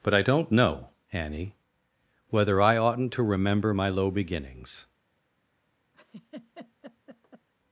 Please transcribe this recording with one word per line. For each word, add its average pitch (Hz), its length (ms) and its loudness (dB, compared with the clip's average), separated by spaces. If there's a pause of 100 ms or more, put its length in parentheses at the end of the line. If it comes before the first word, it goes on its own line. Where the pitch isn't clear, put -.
But 98 100 2
I 101 80 4
don't 139 320 2
know, 110 380 2 (240)
Annie, 82 420 -6 (720)
whether 101 320 2
I 110 160 6
oughtn't 117 360 0
to 123 100 -2
remember 101 500 0
my 98 180 0
low 95 220 0
beginnings." 80 760 -8 (2750)